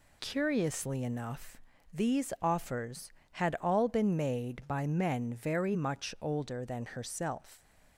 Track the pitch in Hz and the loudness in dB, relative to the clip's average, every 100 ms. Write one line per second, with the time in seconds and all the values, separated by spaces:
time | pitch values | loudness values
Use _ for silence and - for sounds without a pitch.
0 | - - - 269 302 269 165 - 135 135 | -20 -12 -4 0 2 4 2 0 -4 -2
1 | 123 120 117 131 - - - - - 160 | -2 -2 -4 -6 -10 -14 -20 -20 -12 0
2 | 226 269 254 - 165 170 - 123 117 127 | 2 2 0 0 2 2 0 -4 -4 -8
3 | - - _ - - - 175 196 233 226 | -14 -20 _ 0 0 2 2 4 4 4
4 | 214 160 143 123 123 123 - 139 143 160 | 4 4 2 0 -2 -6 -4 0 2 2
5 | 185 123 120 117 156 165 190 196 139 139 | 2 2 0 -2 0 2 2 2 0 -2
6 | - - 147 151 131 123 123 123 117 127 | -6 -6 -2 -2 -2 -6 -4 -4 -4 -6
7 | 117 - 165 120 - - - - - | -8 -4 -2 -2 -8 -20 -20 -20 -20